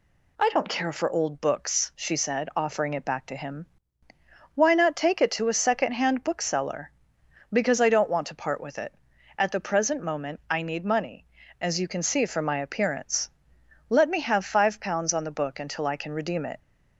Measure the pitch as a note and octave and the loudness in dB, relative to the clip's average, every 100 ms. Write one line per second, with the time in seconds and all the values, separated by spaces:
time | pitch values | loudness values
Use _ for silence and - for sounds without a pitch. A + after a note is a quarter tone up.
0 | _ _ _ - A4 F#4 G3 - E3+ D3+ | _ _ _ 0 2 2 -2 -4 -4 -2
1 | E3 E3+ D3+ D3 D#3 - - - - - | 0 2 0 0 0 0 -2 -2 -4 -6
2 | - D3+ - C#3 D3 - D#3 - D3 C#3+ | -4 -2 -2 -4 -2 -2 -2 -2 -2 -2
3 | C#3+ C3+ - C#3 D3 C#3+ E3+ _ _ _ | -4 -6 -6 -8 -8 -10 -14 _ _ _
4 | _ _ _ - - - D#4 E4 E4+ D4+ | _ _ _ -20 -12 4 6 6 4 4
5 | E4 F#4 A#3 - A3+ A3 - B3 A#3+ A#3+ | 0 4 2 2 0 2 2 2 0 2
6 | C4 C4 D#4+ E4+ - C#3 C#3 - D3 _ | 2 2 -2 -4 -2 -2 -2 -6 -12 _
7 | _ _ _ _ _ A3+ B3 A#3 A#3 A3 | _ _ _ _ _ 2 2 4 6 6
8 | G3+ E3+ D3+ D#3 D#3 C#3+ D3 - A#2 _ | 4 0 -2 -6 -4 -4 -6 -8 -10 _
9 | _ _ _ - G3 G3 - G3+ G#3+ D4 | _ _ _ -2 -2 -2 2 2 2 -2
10 | E3+ D3+ C#3+ D#3+ _ E3 E3 E3 F#3+ A3 | -4 -4 -6 -10 _ -4 -2 -4 0 0
11 | C3+ - _ _ - - F3 E3+ F#3 F3+ | -2 -14 _ _ -20 -6 -4 -2 -2 -2
12 | E3+ C#4+ A3 E3 D#3 C#3+ C#3 - G3 C#3+ | 0 0 0 0 -2 -2 -4 -2 -2 -2
13 | - - - _ _ _ _ _ _ B3 | -4 -6 -6 _ _ _ _ _ _ 4
14 | D4+ F4+ A#3 G#3 F#3+ G#3+ G#3+ G#3+ G3 E3 | 4 0 0 -2 2 2 2 0 -4 -2
15 | E3 E3 D#3 D3+ C#3 - D3 - D3 C#3+ | -2 -2 -4 -4 -4 -4 -10 -4 -4 -4
16 | D3+ D3+ D#3 F3 C3 - _ _ _ | -6 -6 -4 -4 -6 -10 _ _ _